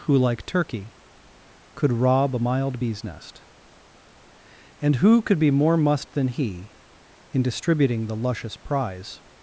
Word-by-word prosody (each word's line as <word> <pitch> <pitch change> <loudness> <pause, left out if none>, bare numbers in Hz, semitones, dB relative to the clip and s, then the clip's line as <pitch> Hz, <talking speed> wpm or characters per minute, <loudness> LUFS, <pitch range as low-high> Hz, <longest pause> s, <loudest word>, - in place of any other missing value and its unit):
Who 145 -3 +4
like 125 -3 0
Turkey 120 - -4 0.8
could 140 -4 +1
rob 130 +2 +2
a - - -1
mild 130 +1 -2
bee's 115 -4 -4
nest? - - -13 1.4
And 145 -2 +2
who 225 - +6
could 200 -6 +1
be 155 -2 +4
more 150 +4 +3
must 150 -2 +1
than 135 -3 0
he 105 - -6 0.6
in 130 - +1
distributing 125 -3 0
the 110 - -6
luscious 115 -2 -4
prize? 110 -11 -6
130 Hz, 140 wpm, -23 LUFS, 115-145 Hz, 1.4 s, who